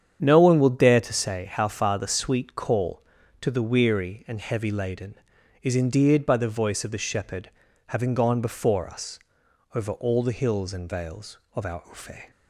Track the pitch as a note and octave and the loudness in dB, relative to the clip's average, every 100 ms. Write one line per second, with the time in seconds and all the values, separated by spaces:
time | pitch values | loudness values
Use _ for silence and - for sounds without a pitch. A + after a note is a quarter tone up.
0 | _ _ C#3 D#3 F3 D#3+ C3+ B2+ B2+ A#2+ | _ _ 6 8 8 8 4 6 6 6
1 | - - - F#2 F2+ - G#2+ - G#2 G2+ | 2 -6 -4 -6 -8 -4 -4 0 0 0
2 | G2+ - - B2+ C3 - - A2 E2+ E2 | -2 -4 -2 -2 -4 -10 -2 0 -2 -8
3 | _ _ _ _ - B2 A2 B2 A#2+ G#2 | _ _ _ _ -4 -2 0 2 2 2
4 | F2+ G#2 - A2 - A2+ A2 G#2 F#2+ F2+ | -4 -10 -12 -12 -6 -4 -2 -4 -6 -8
5 | G2 - _ _ _ _ C3+ B2 B2+ C3+ | -12 -16 _ _ _ _ -2 0 2 4
6 | C#3+ D3+ C#3+ A#2+ A#2 A2+ G#2+ G2 G#2+ G#2+ | 4 4 2 0 0 -2 -2 -2 -6 -8
7 | - G#2+ - F#2 - _ _ _ _ A2+ | -6 -8 -8 -12 -14 _ _ _ _ -4
8 | B2 B2 A#2 A#2+ A2+ - A#2+ G2 E2 - | -2 0 2 0 -4 -2 0 0 -4 -12
9 | - - _ _ _ _ _ B2 G2+ - | -14 -16 _ _ _ _ _ -8 -6 -4
10 | B2 A#2+ B2 A2+ B2 G2+ F#2 F#2+ F2 F2 | 0 0 0 -2 -2 -2 -4 -10 -8 -8
11 | E2 F#2+ - - _ - G2 E2+ - - | -8 -12 -16 -20 _ -8 -8 -10 -14 -20
12 | - - - _ | -18 -18 -20 _